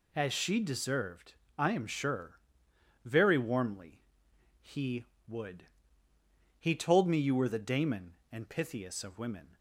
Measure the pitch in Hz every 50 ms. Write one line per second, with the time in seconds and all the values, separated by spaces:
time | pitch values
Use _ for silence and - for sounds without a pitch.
0 | _ _ _ 151 143 135 - - - - 196 233 220 160 131 113 - 127 135 139
1 | 107 92 87 87 - - - _ _ _ _ - 143 160 233 151 110 104 - -
2 | - 143 135 95 85 78 - _ _ _ _ _ _ _ _ _ _ _ _ _
3 | _ 120 123 156 196 202 170 135 120 113 123 127 123 113 101 95 87 80 - _
4 | _ _ _ _ _ _ _ _ _ _ _ _ _ - - 147 139 127 123 120
5 | 117 _ _ _ _ - 110 117 107 98 90 87 - - _ _ _ _ _ _
6 | _ _ _ _ _ _ _ _ _ _ _ _ - 165 165 - - - 175 190
7 | 190 170 165 156 143 139 131 127 127 117 107 110 104 101 127 135 160 156 117 98
8 | 90 85 - _ _ _ - 113 110 - - 165 160 - - 113 92 92 - -
9 | - 98 90 - 117 120 107 87 73 71 - _